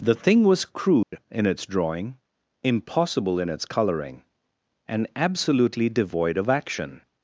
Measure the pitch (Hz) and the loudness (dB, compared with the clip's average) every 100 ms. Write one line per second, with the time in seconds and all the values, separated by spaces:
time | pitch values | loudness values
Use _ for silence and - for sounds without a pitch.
0 | 104 117 - 233 208 185 - - 196 147 | -6 -2 4 6 6 2 -2 -4 2 2
1 | 101 - _ 113 101 85 - 95 82 82 | 2 -6 _ 0 0 0 -4 -2 -2 -4
2 | 107 131 _ _ _ _ 131 117 - - | -8 -12 _ _ _ _ 0 0 0 -2
3 | 170 - 95 90 87 78 - - 104 80 | 0 -2 -2 -2 -2 -6 -4 -2 0 -2
4 | 71 65 _ _ _ _ _ _ - 110 | -6 -14 _ _ _ _ _ _ -6 -4
5 | 110 - 175 180 - 135 120 117 117 113 | -4 -2 -2 0 0 4 2 2 0 0
6 | 95 85 85 85 101 139 - - 73 67 | 0 0 0 0 0 -2 -2 -8 -8 -12
7 | _ _ | _ _